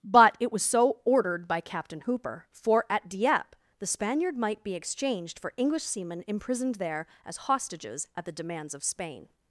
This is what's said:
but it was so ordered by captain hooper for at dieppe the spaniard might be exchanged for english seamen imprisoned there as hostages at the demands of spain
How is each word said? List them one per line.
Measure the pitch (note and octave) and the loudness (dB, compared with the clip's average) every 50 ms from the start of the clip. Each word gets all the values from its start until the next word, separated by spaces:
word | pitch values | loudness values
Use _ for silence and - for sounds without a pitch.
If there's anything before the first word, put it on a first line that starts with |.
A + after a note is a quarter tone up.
| - | -6
but | G#3 F#3+ A#3+ A3+ G#3 - - | 8 10 10 10 10 8 2
it | A#3 A#3+ | -4 -2
was | A3+ G3+ - | 0 0 0
so | - - A#3 A#3+ C#4 A#3 - _ | 2 4 4 4 4 2 0 _
ordered | A#3+ C4 C4 G#3 F3+ F3 F3 F3 | 4 4 4 4 2 -2 -4 -4
by | F3 F3 E3+ | -4 -4 -4
captain | - - - E3+ - - D#3+ D#3 | -4 -6 -8 -8 -8 -8 -12 -8
hooper | - A#3 B3 A#3+ - B2+ A2 E3+ - _ | -4 -4 -4 -2 -4 -8 -8 -8 -14 _
for | _ - - A3+ A3 A3+ - _ | _ -6 2 4 4 4 4 _
at | G3+ G#3 - | -2 -2 -2
dieppe | F3 F#3+ F#3+ A3 C#4 D4 - - _ - _ _ _ _ | -6 -4 0 2 2 2 2 0 _ -20 _ _ _ _
the | _ G3+ | _ -6
spaniard | F3 - - G#3+ G#3 C4 D4+ F4 F#4 D4 | -6 -4 -2 -2 -2 0 0 0 -2 -2
might | B3 A3+ G#3 A3 - _ | -2 -2 -2 -4 -4 _
be | G#3 F#3 | -8 -8
exchanged | E3+ - - - - C4+ C4+ A#3+ F3+ E3+ E3 - - | -6 -6 -8 -6 -2 -2 -2 -2 -4 -6 -10 -12 -10
for | - E3+ _ | -10 -10 _
english | - B3 C#4+ D#4 D#4 - | 0 0 0 0 -2 -4
seamen | - - G#3+ F3+ E3+ E3+ E3+ - | -4 -6 -6 -6 -6 -8 -8 -6
imprisoned | - G#3 G#3 - - B3+ A#3+ B3+ C4 A#3+ | -6 -6 -4 -2 -4 -4 -2 -2 -4 -2
there | F#3+ F#3+ E3 D#3 D3+ D#3+ _ - _ _ | -2 -4 -4 -4 -6 -8 _ -16 _ _
as | - F#3 - - | -14 -14 -10 -2
hostages | - C4+ C4 - - F3+ D#3+ - G#2+ A2+ D3 - _ _ | 0 0 0 0 -8 -10 -10 -10 -10 -8 -8 -10 _ _
at | - E3+ | -10 -10
the | F3+ | -8
demands | D#3+ E3+ E3 E3 E3+ D#3+ D3+ D3 D3+ | -8 -8 -8 -8 -8 -8 -8 -10 -10
of | C#3 - | -6 -6
spain | - - - F#3 E3 C3+ G2 - _ _ _ _ _ | -6 -6 -6 -10 -10 -10 -14 -18 _ _ _ _ _